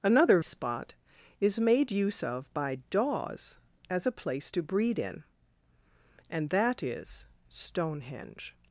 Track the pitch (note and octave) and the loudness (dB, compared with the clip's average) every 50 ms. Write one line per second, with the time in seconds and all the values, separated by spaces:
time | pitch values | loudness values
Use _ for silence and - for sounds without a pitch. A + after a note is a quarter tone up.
0 | - G3+ A3+ B3+ E4+ C#4 G3+ F3 D#3+ - - - - A#2+ A#2+ A#2+ - - - _ | 6 6 6 8 8 8 6 6 4 0 -8 -6 -4 -4 -4 -4 -8 -12 -16 _
1 | _ _ _ - - - _ _ G3 G#3 G3 A3+ A3+ A#3 A#3 C4+ D4 C4 F#3+ G3+ | _ _ _ -20 -20 -20 _ _ 0 0 2 2 4 4 6 4 4 0 0 0
2 | G3+ G3 - - - B2 A#2+ B2+ D3 _ _ D3 D3 C#3 C3 C3+ - _ - G3 | 0 0 -2 -2 -4 -4 -4 -6 -8 _ _ -4 -2 -2 -4 -6 -6 _ 0 0
3 | A#3+ D4 B3 D3+ - - - - - - - _ _ _ _ _ - - F#3 F3+ | 2 2 0 -2 -4 -6 -8 -10 -12 -16 -18 _ _ _ _ _ -6 -4 -4 0
4 | - B3+ - - - E3+ C3 C#3 - - - F3+ D#3 D3+ F#3 G3+ A3 A#3+ A3+ D3+ | 0 -2 -4 -2 -4 -4 -4 -4 -6 -4 -4 -4 -4 0 0 2 2 2 0 -2
5 | A2 F#2+ - - - _ _ _ _ _ _ _ _ _ _ _ _ _ _ _ | -2 -4 -6 -10 -14 _ _ _ _ _ _ _ _ _ _ _ _ _ _ _
6 | _ _ _ - _ _ - E3 D3+ C#3+ F3+ G3 A3 A#3+ B3+ - E3+ B2+ A#2 D#2 | _ _ _ -20 _ _ -4 -4 -2 0 2 2 2 2 0 -2 -4 -4 -4 -6
7 | D2+ - - - - - - _ _ _ - - - - _ F#3 E3 D#3+ D3+ D3 | -8 -12 -16 -16 -18 -20 -20 _ _ _ -14 -12 -12 -6 _ -2 -2 -2 -4 -6
8 | A#2+ B2 C#3+ A2 - A1+ - - - - _ _ _ _ | -8 -10 -12 -12 -12 -14 -14 -16 -18 -18 _ _ _ _